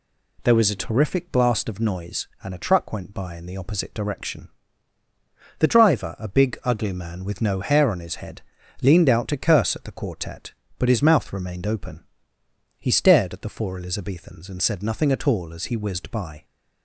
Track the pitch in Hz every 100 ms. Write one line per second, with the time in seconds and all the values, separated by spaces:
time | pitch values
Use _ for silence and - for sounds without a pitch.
0 | _ _ _ - 127 113 104 101 - 113
1 | 151 180 - 127 123 117 - 101 110 92
2 | 85 90 - _ 98 92 - 190 - 107
3 | 90 101 92 85 87 95 - 101 - -
4 | 104 - - - 82 _ _ _ _ _
5 | _ _ _ _ - - 151 233 214 123
6 | 82 - 104 131 135 - 127 117 104 90
7 | 85 87 92 98 110 95 - 147 135 90
8 | 85 - 85 80 - _ _ - 123 170
9 | 151 117 - 147 - 151 - - - -
10 | 98 82 - - - _ _ - 123 123
11 | 151 160 - 98 90 90 95 110 - 78
12 | _ _ _ _ _ _ _ _ 131 -
13 | 185 151 92 - 104 - 101 92 90 87
14 | 95 90 - 95 92 92 - 95 104 110
15 | 147 135 - 107 82 85 - 117 104 92
16 | - 113 82 76 _ _ _ _